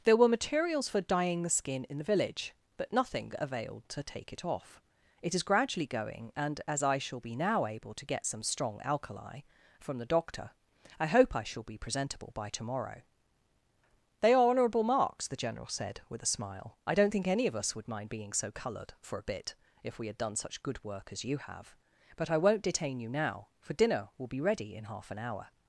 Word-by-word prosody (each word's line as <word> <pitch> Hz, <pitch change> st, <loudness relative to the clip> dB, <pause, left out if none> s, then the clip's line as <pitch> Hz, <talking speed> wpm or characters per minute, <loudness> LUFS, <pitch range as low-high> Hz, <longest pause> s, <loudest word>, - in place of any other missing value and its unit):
There 225 Hz, -3 st, +9 dB
were 240 Hz, +1 st, +10 dB
materials 295 Hz, +5 st, +2 dB
for 205 Hz, -, +2 dB
dyeing 180 Hz, -2 st, +1 dB
the 170 Hz, -, -2 dB
skin 135 Hz, -5 st, +2 dB
in 145 Hz, 0 st, -7 dB
the -, -, -5 dB
village, 195 Hz, +3 st, +1 dB, 0.2 s
but -, -, -6 dB
nothing 255 Hz, 0 st, 0 dB
availed -, -, -6 dB
to -, -, -5 dB
take -, -, -11 dB
it -, -, -10 dB
off. -, -, -5 dB, 0.4 s
It 170 Hz, +1 st, -1 dB
is 180 Hz, -, +3 dB
gradually 200 Hz, -, +3 dB
going 115 Hz, -1 st, -6 dB
and, 145 Hz, 0 st, -2 dB
as 145 Hz, -, +1 dB
I 135 Hz, -1 st, +4 dB
shall 135 Hz, -2 st, -5 dB
be 115 Hz, -1 st, -9 dB
now 170 Hz, -, +2 dB
able 110 Hz, 0 st, -10 dB
to 140 Hz, -, -10 dB
get 140 Hz, -1 st, -2 dB
some 110 Hz, -2 st, -1 dB
strong 110 Hz, -1 st, -1 dB
alkali, 120 Hz, -4 st, -4 dB, 0.4 s
from 145 Hz, -4 st, -6 dB
the 120 Hz, -, -7 dB
doctor, 165 Hz, +5 st, 0 dB, 0.5 s
I 160 Hz, -, +1 dB
hope 250 Hz, +7 st, +7 dB
I 110 Hz, -, -1 dB
shall 115 Hz, +1 st, -7 dB
be 110 Hz, 0 st, -12 dB
presentable 120 Hz, 0 st, -4 dB
by 105 Hz, -2 st, -6 dB
tomorrow." 120 Hz, +1 st, -5 dB, 1.2 s
"They 215 Hz, +3 st, +9 dB
are 250 Hz, -1 st, +9 dB
honourable 240 Hz, -2 st, +5 dB
marks," 260 Hz, +4 st, +2 dB
the -, -, -7 dB
general -, -, -5 dB
said, -, -, -5 dB
with -, -, -10 dB
a -, -, -13 dB
smile. -, -, -2 dB
"I -, -, +3 dB
don't 205 Hz, 0 st, +7 dB
think 200 Hz, -3 st, -1 dB
any 235 Hz, +7 st, +3 dB
of -, -, 0 dB
us 105 Hz, +1 st, 0 dB
would 110 Hz, 0 st, -11 dB
mind 105 Hz, -2 st, -7 dB
being 105 Hz, -2 st, -9 dB
so -, -, +1 dB
coloured, -, -, -9 dB
for -, -, -7 dB
a -, -, -12 dB
bit, -, -, -5 dB, 0.3 s
if -, -, -9 dB
we 115 Hz, -, -5 dB
had 105 Hz, -, -9 dB
done 110 Hz, -1 st, -3 dB
such -, -, -4 dB
good 135 Hz, -, -6 dB
work 100 Hz, -2 st, -10 dB
as 100 Hz, +2 st, -6 dB
you 140 Hz, +3 st, 0 dB
have; 140 Hz, -, -14 dB, 0.4 s
but 165 Hz, 0 st, -3 dB
I 160 Hz, -, +4 dB
won't 205 Hz, +4 st, +6 dB
detain 150 Hz, -10 st, -1 dB
you 115 Hz, -, -8 dB
now, 150 Hz, +4 st, -2 dB
for 165 Hz, -, -8 dB
dinner 185 Hz, -, +4 dB
will 130 Hz, -, -8 dB
be 130 Hz, -, -5 dB
ready 150 Hz, -, 0 dB
in 110 Hz, -1 st, -11 dB
half 105 Hz, -2 st, -11 dB
an 100 Hz, -, -8 dB
hour." 120 Hz, +2 st, -7 dB
145 Hz, 215 wpm, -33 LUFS, -, 1.2 s, were